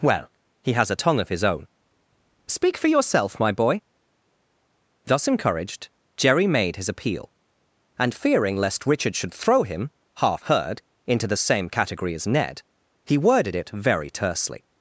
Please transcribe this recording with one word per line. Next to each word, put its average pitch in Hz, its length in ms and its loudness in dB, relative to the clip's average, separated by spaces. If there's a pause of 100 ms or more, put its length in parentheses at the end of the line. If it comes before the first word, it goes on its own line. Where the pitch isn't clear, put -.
"Well, 101 280 0 (340)
he 127 100 0
has 113 160 2
a 98 60 0
tongue 147 260 2
of 95 100 -2
his 90 140 -2
own. 92 240 0 (800)
Speak - 300 0
for - 100 -2
yourself, 269 520 2
my 110 120 4
boy!" 117 300 0 (1200)
Thus 135 220 0
encouraged, 101 640 -2 (280)
Jerry 143 300 4
made 107 300 2
his 95 120 -4
appeal; - 420 -6 (680)
and 120 180 0
fearing 117 420 2
lest 98 300 -2
Richard 131 280 0
should - 180 -6
throw 240 300 2
him, 98 280 -6 (260)
half 92 280 0
heard, 95 400 -2 (240)
into 117 200 0
the 98 100 0
same 98 320 0
category 92 440 -4
as 80 140 -6
Ned, 127 340 -2 (460)
he 143 100 2
worded 175 380 2
it 87 160 -4
very 101 400 -2
tersely. - 560 -6 (140)